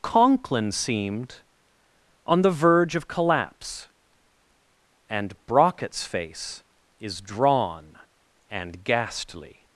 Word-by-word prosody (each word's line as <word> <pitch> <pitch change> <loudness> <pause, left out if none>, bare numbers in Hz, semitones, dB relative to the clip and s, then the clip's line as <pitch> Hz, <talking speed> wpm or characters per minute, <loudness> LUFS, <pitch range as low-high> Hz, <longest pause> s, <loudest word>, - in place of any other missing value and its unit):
Conklin 230 - +3
seemed 105 +3 -4 0.8
on 170 +2 +4
the 195 0 +5
verge 170 0 +4
of 170 - -3
collapse, 170 -3 -2 1.2
and 100 -3 -5
Brockett's - - +2
face 80 -2 -8 0.4
is 100 -4 -9
drawn 105 - 0 0.5
and 90 -3 -10
ghastly. 120 +1 -4
120 Hz, 85 wpm, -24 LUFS, -, 1.2 s, the